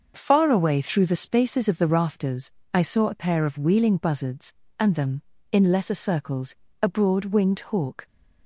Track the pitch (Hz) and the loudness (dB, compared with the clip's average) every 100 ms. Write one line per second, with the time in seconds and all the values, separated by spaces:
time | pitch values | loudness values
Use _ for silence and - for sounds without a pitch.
0 | _ - - 285 320 220 160 143 - 202 | _ -20 2 2 4 2 2 0 0 0
1 | 175 175 - 233 254 262 214 170 165 165 | 0 0 0 0 0 0 -2 0 2 2
2 | 165 - 139 127 - - - 185 170 226 | 0 -4 -6 -6 -8 -14 -4 0 0 0
3 | 214 220 175 165 151 143 147 214 226 185 | -2 -2 -2 0 0 -2 0 2 2 0
4 | 175 147 131 131 - _ - - 214 156 | 0 -2 -4 -8 -14 _ -20 -2 0 0
5 | 135 135 - - _ 202 190 185 - 208 | -2 -4 -10 -20 _ 2 4 2 -2 -4
6 | - 160 - 131 131 - - _ 208 214 | -2 -2 -4 -6 -6 -12 -20 _ -4 0
7 | 202 190 196 208 190 196 - 202 135 - | 0 0 0 0 2 -2 -4 -4 -4 -8
8 | - _ _ _ | -20 _ _ _